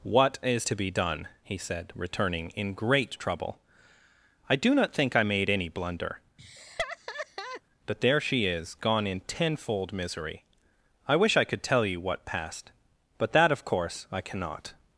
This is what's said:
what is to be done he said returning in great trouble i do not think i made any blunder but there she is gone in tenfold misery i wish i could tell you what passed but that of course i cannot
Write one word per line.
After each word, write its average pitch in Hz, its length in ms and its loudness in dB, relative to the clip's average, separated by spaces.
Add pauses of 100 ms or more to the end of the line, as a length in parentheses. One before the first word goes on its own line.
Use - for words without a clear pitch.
what 127 380 4
is 120 240 0
to 110 120 -2
be 98 140 0
done 85 360 0 (160)
he 98 140 -8
said 87 360 -8
returning 87 580 -2
in 101 220 -4
great 120 460 0
trouble - 400 -4 (880)
i 135 60 6
do 226 180 4
not 269 200 4
think 131 240 2
i 110 80 6
made 101 260 2
any 92 180 2
blunder 87 520 -4 (1600)
but - 160 -6
there 135 180 4
she 123 280 0
is 85 260 -4
gone 110 320 2
in 95 160 -2
tenfold 117 720 -2
misery 87 520 -6 (600)
i 143 100 4
wish 208 200 4
i 127 80 6
could - 180 -4
tell 123 220 2
you 90 160 -2
what 90 240 -4
passed - 460 -8 (480)
but 113 140 -2
that 160 180 6
of 139 120 -2
course - 480 -2
i 92 120 -4
cannot 87 500 -8 (240)